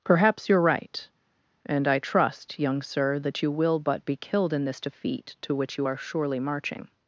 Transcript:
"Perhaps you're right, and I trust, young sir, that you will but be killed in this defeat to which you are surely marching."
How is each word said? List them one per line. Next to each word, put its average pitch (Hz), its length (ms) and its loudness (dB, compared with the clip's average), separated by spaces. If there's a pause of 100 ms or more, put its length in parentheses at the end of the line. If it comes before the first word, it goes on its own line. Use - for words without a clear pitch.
"Perhaps 196 460 4
you're 190 120 6
right, - 460 0 (580)
and 143 220 0
I 139 120 2
trust, - 580 -2
young 139 240 0
sir, 139 380 -2
that 143 240 -4
you 147 80 0
will 160 260 2
but 151 260 -2
be 143 120 -2
killed 190 360 0
in 143 120 0
this 135 160 -4
defeat - 640 -6
to - 120 -4
which 135 240 -2
you 139 100 0
are 135 120 -2
surely 143 420 -4
marching." 143 500 -6 (180)